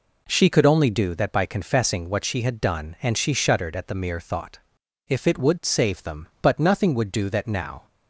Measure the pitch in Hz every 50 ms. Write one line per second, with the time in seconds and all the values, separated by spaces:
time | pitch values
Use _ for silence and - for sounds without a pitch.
0 | _ _ _ _ _ - - - 190 180 - 160 135 143 156 160 151 123 98 117
1 | 101 90 85 87 107 98 - 104 95 - - 101 - - - 131 113 - - 90
2 | 85 87 98 101 - - - 127 113 127 120 110 - 104 85 78 76 80 85 _
3 | - 123 113 - - 151 135 - - - 123 101 90 82 78 92 - - - 95
4 | 92 87 85 82 - - 90 85 - - - - _ _ _ _ _ _ _ _
5 | _ _ 139 120 - 170 170 - 123 143 202 175 - - - - 127 104 92 -
6 | _ 82 78 76 78 _ _ _ - 143 131 - 151 180 202 - 214 180 135 117
7 | 113 98 - 110 101 98 98 104 - 113 107 92 80 71 - - _ _ _ _
8 | _